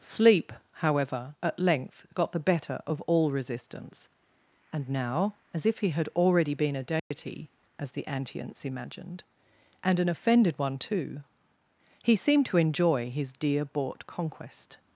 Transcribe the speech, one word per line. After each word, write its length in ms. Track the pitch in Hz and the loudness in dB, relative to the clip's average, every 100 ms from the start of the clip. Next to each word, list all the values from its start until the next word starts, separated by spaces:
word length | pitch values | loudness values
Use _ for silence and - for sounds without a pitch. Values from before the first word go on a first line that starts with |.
Sleep, 500 | - - 226 190 - - _ | -10 6 6 6 0 -18 _
however, 640 | - 160 143 135 127 127 - | -4 0 0 -2 -6 -8 -6
at 160 | 175 - | -6 0
length 480 | 180 165 - - - | 0 0 -4 -16 -10
got 160 | - 175 | -4 -2
the 80 | 165 | 0
better 420 | 151 170 - - - | 0 0 -2 -8 -6
of 140 | 147 | -6
all 280 | - 170 156 | 0 2 2
resistance; 800 | 135 127 120 - - - - - _ _ _ _ _ _ | -2 -4 -8 -8 -14 -14 -18 -20 _ _ _ _ _ _
and 160 | 151 131 | -8 -4
now, 460 | 135 123 131 202 - _ | -4 -2 -2 -2 -4 _
as 100 | 165 | -2
if 160 | 214 - | -2 0
he 100 | 190 | -2
had 200 | 151 151 | 0 -2
already 400 | 180 180 180 147 | 2 4 4 2
been 200 | 143 147 | 0 0
a 80 | 139 | 0
deity, 680 | 127 160 _ 143 - - 151 _ _ - | -2 -4 _ -10 -8 -12 -14 _ _ -10
as 140 | 143 | -8
the 160 | 151 - | -6 -6
antients 580 | 135 131 - - - | -6 -6 -8 -10 -10
imagined, 580 | 135 131 131 - 147 175 _ _ _ _ _ _ | -10 -8 -10 -12 -12 -14 _ _ _ _ _ _
and 160 | 190 180 | 0 2
an 100 | 180 | 2
offended 480 | 165 - 240 190 151 | 0 4 6 6 2
one 220 | 139 135 | -2 -2
too, 420 | - 196 139 147 - _ _ _ _ _ _ _ | -2 -2 -2 -8 -14 _ _ _ _ _ _ _
he 140 | - | 2
seemed 320 | 220 - 294 262 | 4 6 4 4
to 100 | 175 | 4
enjoy 540 | 160 151 175 135 120 | 2 2 2 2 -2
his 200 | 131 131 | -4 -6
dear 320 | - 151 143 | -2 0 0
bought 440 | 147 151 135 - - | 0 -4 -4 -6 -10
conquest. 720 | - 160 - - - - - _ | -6 -6 -6 -16 -16 -20 -20 _